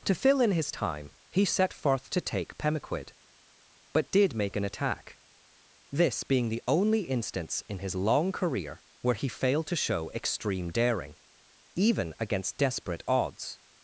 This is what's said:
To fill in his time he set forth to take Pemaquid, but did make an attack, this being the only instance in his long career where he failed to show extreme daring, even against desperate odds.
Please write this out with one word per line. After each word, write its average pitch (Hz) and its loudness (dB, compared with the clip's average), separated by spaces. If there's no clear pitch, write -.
To 190 4
fill 269 4
in 226 4
his 170 0
time 76 -4
he 196 4
set - 0
forth - 0
to - 0
take - -4
Pemaquid, 147 -2
but - 0
did 190 4
make 104 0
an 101 2
attack, - -4
this 143 2
being 123 2
the 113 -2
only 202 2
instance 113 -4
in 90 -6
his 92 -4
long 127 2
career 98 -4
where 120 2
he 139 -2
failed 139 0
to 170 -2
show 82 -2
extreme 92 -2
daring, 107 0
even 156 2
against 101 -2
desperate 123 -2
odds. 113 -2